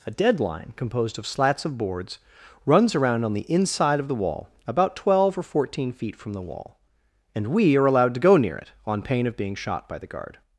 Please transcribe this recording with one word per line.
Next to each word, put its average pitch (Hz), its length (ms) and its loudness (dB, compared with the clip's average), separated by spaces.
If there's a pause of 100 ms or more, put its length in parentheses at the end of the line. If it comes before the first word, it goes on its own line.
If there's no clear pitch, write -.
A - 60 -8
dead 208 300 0
line 85 360 -6
composed 117 420 -4
of 113 100 -10
slats 139 380 0
of 139 120 -6
boards 92 400 -6 (480)
runs 196 300 6
around 120 280 2
on 107 100 0
the 104 180 -6
inside 165 480 2
of 139 80 -6
the 139 80 -2
wall, 92 340 -4 (160)
about 170 300 0
twelve 190 420 2
or 180 40 -6
fourteen 135 500 -2
feet 110 240 -8
from 107 180 -10
the 95 80 -8
wall, - 380 -14 (560)
and 107 120 -2
we 156 300 4
are 139 80 4
allowed 123 300 4
to 127 40 -4
go 185 160 6
near 101 220 2
it - 140 -16 (140)
on 107 160 -2
pain 123 240 0
of 117 100 -4
being 101 200 -6
shot - 320 -6
by 76 100 -10
the - 100 -14
guard. - 320 -14 (180)